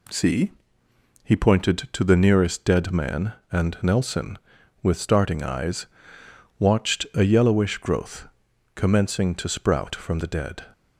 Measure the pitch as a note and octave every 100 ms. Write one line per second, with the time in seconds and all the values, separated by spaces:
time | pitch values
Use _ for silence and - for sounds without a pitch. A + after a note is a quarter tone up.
0 | - - F2 F2+ F#3+ _ _ _ _ _
1 | _ _ - G#2+ A2+ F#2+ G2 F2 - -
2 | F#2 F2+ G2 G2 F2 - - F2+ F2 F2
3 | C#2 D2+ G#2+ - _ F2+ E2+ - F2+ A2
4 | - E2+ - G2 _ _ _ _ F#2+ E2+
5 | - G#2 F#2+ D#2+ C#2 C2 D#2+ F2+ - _
6 | - - - - _ _ G2 G#2+ - -
7 | - - G2 A2 A#2+ G#2+ G2+ - - C2+
8 | - - - _ _ _ _ - F#2+ G#2
9 | G2 - F#2+ E2+ - - - D2 - -
10 | - E2 - E2 C#2 - - _ _